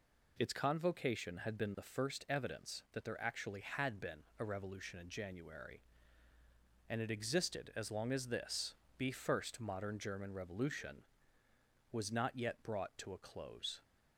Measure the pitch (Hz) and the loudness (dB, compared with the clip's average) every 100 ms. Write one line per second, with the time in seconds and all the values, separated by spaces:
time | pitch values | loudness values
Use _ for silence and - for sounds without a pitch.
0 | _ - - - 117 - 139 156 175 165 | _ -20 -20 0 0 4 4 6 4 4
1 | 139 110 - 87 113 110 107 95 - - | 2 2 0 -2 -2 2 2 0 -2 0
2 | 135 - - 139 120 - - - - 113 | 0 0 0 2 2 -4 -6 -8 -6 -4
3 | 113 107 113 - - 98 - - 139 101 | -2 0 0 0 -4 -4 -2 0 0 0
4 | 90 78 - - 110 101 95 95 - 92 | -6 -6 -14 -4 0 0 -2 -4 -6 -6
5 | 87 113 101 90 82 78 64 62 - - | -6 -4 -4 -4 -8 -8 -10 -12 -18 -20
6 | - - - - - - - - - 113 | -20 -20 -20 -20 -20 -20 -20 -20 -2 0
7 | 110 107 110 165 - - - - 104 107 | 2 0 4 4 4 -2 -4 -4 0 0
8 | 117 135 123 113 - - - - - - | 2 2 2 0 0 -2 -2 -6 -20 0
9 | 131 127 - 120 - - 110 95 104 107 | 0 2 2 2 2 -4 -2 0 0 0
10 | 104 98 98 95 90 92 143 - 78 69 | -2 -2 -2 -4 -2 2 2 2 -4 -10
11 | - _ - - _ - _ _ _ 117 | -16 _ -20 -20 _ -20 _ _ _ -2
12 | 104 117 123 131 117 - - 104 90 - | 2 4 2 4 0 0 0 0 0 -4
13 | - 90 - 92 69 60 - - - _ | -8 -8 -8 -6 -6 -4 -6 -6 -14 _
14 | _ | _